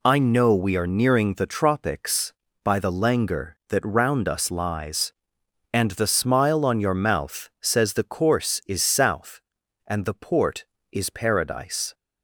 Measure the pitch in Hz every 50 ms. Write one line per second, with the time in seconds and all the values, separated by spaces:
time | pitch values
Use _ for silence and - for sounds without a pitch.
0 | _ 123 135 143 135 120 117 123 123 117 107 95 90 98 92 90 87 87 92 104
1 | 120 131 127 117 107 101 95 - 98 - - - 160 151 151 - - 80 71 -
2 | - - - - - - _ _ _ _ _ _ _ 104 101 101 92 95 90 92
3 | 107 117 123 120 113 90 90 71 67 76 - _ _ _ 104 98 - 107 101 117
4 | 123 135 147 131 98 87 69 - - - 90 87 87 87 82 78 76 76 78 -
5 | - - _ _ _ _ _ _ _ _ _ _ _ _ - 117 117 107 95 -
6 | 110 101 - - - 123 127 131 139 147 160 156 147 131 120 110 101 98 95 92
7 | 98 110 104 80 71 67 - - - - _ _ - - - 120 113 101 - -
8 | 107 _ - - 160 156 143 98 - - - - _ - 98 85 - - - -
9 | 135 113 82 69 - - - - _ _ _ _ _ _ _ _ _ - 110 104
10 | 95 110 - _ - - 175 156 101 71 - - - _ _ _ _ _ - 98
11 | 95 - _ - 117 113 107 92 80 67 62 62 - - - - - - - _
12 | _ _ _ _